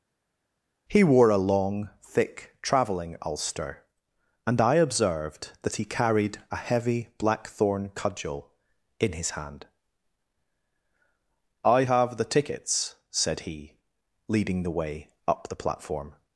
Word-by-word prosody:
He 210 -1 +7
wore 125 -8 +8
a 105 - +4
long, 100 +1 0
thick - - -3
travelling 95 -11 0
ulster, 75 -1 -5 0.6
and 120 +2 +1
I 130 +8 +5
observed 90 - +1
that - - -3
he 110 - -3
carried 105 -2 +1
a - - -5
heavy 120 -1 -1
blackthorn 100 -2 0
cudgel 100 -8 -6 0.5
in - - +1
his 85 +1 -3
hand. 70 -1 -11 2.0
"I 130 +1 +6
have 125 -2 +2
the 115 - +1
tickets," 145 +5 0 0.2
said - - +1
he, 75 -1 -12 0.5
leading 100 -4 0
the 85 -2 -4
way 75 -2 -5 0.2
up - - -1
the - - -9
platform. 75 -1 -6
105 Hz, 115 wpm, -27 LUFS, 85-120 Hz, 2.0 s, wore